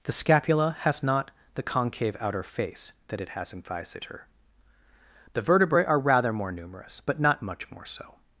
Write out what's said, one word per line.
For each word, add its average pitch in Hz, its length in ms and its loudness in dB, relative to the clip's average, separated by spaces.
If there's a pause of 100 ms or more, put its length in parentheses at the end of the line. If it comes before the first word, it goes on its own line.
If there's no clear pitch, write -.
The - 80 -2
scapula 156 680 4
has - 240 0
not 135 280 0 (240)
the 131 80 -4
concave 120 560 -2
outer 101 240 -2
face - 500 -6 (160)
that 101 120 -6
it 90 80 -8
has - 240 -8
in 92 80 -12
Physeter. - 600 -10 (1120)
The 123 80 0
vertebrae 170 440 4
are 151 140 2
rather 127 340 4
more 101 180 -4
numerous, 90 540 -10
but 143 140 0
not 147 220 2
much 95 300 -8
more 95 140 -16
so. - 300 -14 (240)